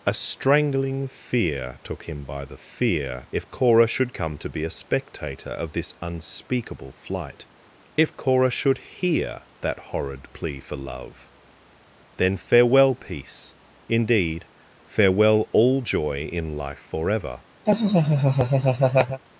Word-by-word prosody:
A - - +1
strangling 135 -1 +1
fear 70 - -3
took - - -8
him 75 -4 -8
by 70 +1 -7
the 65 - -13
fear 65 -3 -3
if - - -4
Cora 115 -2 +5
should 125 +2 -1
come 80 -4 -4
to - - -7
be 80 - -5
a 80 - -2
spectator - - -5
of - - -6
this - - -4
unspeakable 85 - -5
flight, - - -9 0.5
if 160 0 +3
Cora 130 -1 +3
should 135 +2 +2
hear 180 -3 -2 0.2
that - - -2
horrid 70 -1 -7
plea 70 -4 -6
for 75 - -9
love! 65 -2 -11 0.9
Then 95 +1 +2
farewell 130 +6 +6
peace; 80 - -10 0.3
indeed, 105 -8 +1 0.4
farewell 110 +2 +4
all 130 +4 +5
joy 75 - -2
in 80 -3 -4
life 70 -1 -7
forever! 80 - -3
95 Hz, 120 wpm, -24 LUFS, -, 0.9 s, farewell